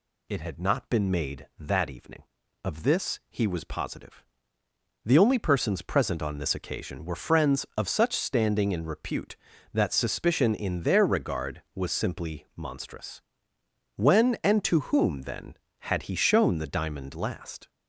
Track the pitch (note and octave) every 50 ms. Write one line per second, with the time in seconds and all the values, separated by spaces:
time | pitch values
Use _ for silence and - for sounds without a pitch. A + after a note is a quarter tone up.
0 | _ _ _ _ _ _ G#2 E2+ D#2 E2+ D2 D#2+ F2 F#2+ A2+ C3+ - _ B2 A2
1 | G2+ F#2+ F#2 F2 D2+ C2+ C#2+ C2+ - _ _ - D#2 D2 G2 F#2+ F2 D2 C2+ A#1+
2 | _ - - - - _ _ _ _ _ _ _ - F#2 D#2 D#2 D#2+ B2+ D#3 F#3+
3 | - - - - _ _ - - A#2 G2+ F2+ E2+ - _ - F2 D2 - - D#2
4 | - - - - _ _ _ _ _ _ _ _ _ _ _ _ _ _ _ _
5 | _ G#2+ B2 D#3 G3 A#3+ C4+ A3+ - - C#3+ - - A2+ G2 F2+ - - - D3
6 | B2 - F2+ D#2 D#2 D2+ D2+ D2 D2 - - - - - C2+ A#1 - - - C2+
7 | D#2+ E2 E2+ - - - D#3+ D#3+ D#3 C#3+ C#3 C#3 - _ _ - G2+ - - -
8 | A3 B3 - - - - - A#2 A2 G#2+ G#2 G2+ G2+ G2+ F#2+ E2 E2 D#2+ D#2 _
9 | - - D#3+ B2+ - _ - _ _ - - - _ _ - A2 G#2 F#2+ - -
10 | - A2 - - - E3+ E3 - C3+ A2+ G#2+ - G#2 F#2+ F2+ F2 E2 C3 F3 G#3+
11 | G#3 C#3 G2 D#2+ C#2 D2+ C#2 C2 C2 C#2 C#2+ - _ _ _ F#2+ F#2 F2 - -
12 | - F#2+ E2+ - E2+ D#2+ D#2 D2+ - _ _ - D#2 C#2 C2 C2 - - - -
13 | - - - - _ _ _ _ _ _ _ _ _ _ _ _ _ _ _ -
14 | G2+ C3+ F3 G#3+ A#3 B3+ A#3 - - F#3 G#3+ G#3+ - - F3+ D#3 - - - D4
15 | F#3 F#2+ D2+ C2+ C2 C#2+ A1+ G1+ G1+ G#1+ - _ _ _ _ _ - - G2 E2
16 | - - F#2+ - - - - A3+ A3+ C3+ F2+ D#2 D#2 D2+ - D#2+ D#2+ D#2+ D2+ C#2+
17 | C3+ - D2+ D#2+ F#2+ A#2+ - - - - - - - _ _ _ _